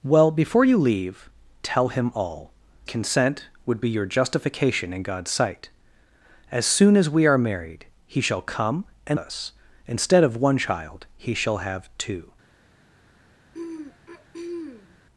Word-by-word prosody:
Well, 155 +2 +6
before 165 - +3
you 255 -4 +5
leave, 100 - -1 0.3
tell 125 0 0
him 125 -2 -2
all; 80 -2 -7 0.3
consent 130 +5 -1 0.2
would 120 -2 -2
be 120 - 0
your 110 -3 -2
justification 130 -2 -1
in 95 - -7
God's 95 -2 -7
sight. - - -2 0.8
As 120 -2 -1
soon 205 +1 +7
as 185 -6 +4
we 160 +1 +3
are 140 -2 +6
married, 90 -9 -4 0.2
he - - -3
shall - - 0
come 140 - -4 0.2
and 150 0 -1
us, - - -9 0.3
instead 170 +9 +4
of 125 -7 +1
one 135 +2 +2
child, - - -5
he 115 - -6
shall 110 0 -1
have 95 -1 -8
two. - - -8
125 Hz, 135 wpm, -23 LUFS, 100-150 Hz, 0.8 s, soon